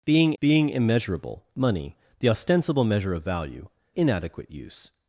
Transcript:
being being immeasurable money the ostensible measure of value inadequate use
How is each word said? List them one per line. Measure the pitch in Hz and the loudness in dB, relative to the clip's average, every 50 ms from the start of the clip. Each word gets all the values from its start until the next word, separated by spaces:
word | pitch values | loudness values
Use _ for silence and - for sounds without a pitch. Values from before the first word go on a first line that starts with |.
| _ | _
being | 151 151 160 165 156 151 - | 4 4 4 4 4 2 2
being | 147 143 151 156 151 143 | 2 4 4 4 2 2
immeasurable | - 127 117 113 113 120 - - 90 78 - 60 53 - _ _ _ | 0 0 2 2 2 2 0 -2 -6 -6 -6 -10 -12 -14 _ _ _
money | - 127 123 104 82 71 71 - _ _ _ _ _ | -2 0 0 0 -2 -4 -8 -14 _ _ _ _ _
the | - 120 | 0 0
ostensible | 107 - - - 175 180 160 - 151 139 123 | 0 0 0 2 2 2 2 0 0 2 2
measure | 110 104 104 95 95 90 | 2 2 0 0 -2 -4
of | 82 78 | -4 -4
value | 92 90 85 78 71 60 65 87 - _ _ _ _ _ | -4 -6 -6 -6 -8 -12 -14 -18 -18 _ _ _ _ _
inadequate | 180 170 147 107 90 92 82 - - - _ | 0 0 0 0 -2 -4 -8 -12 -14 -16 _
use | 151 143 117 104 - - - - _ _ _ | -14 -16 -16 -16 -18 -20 -20 -20 _ _ _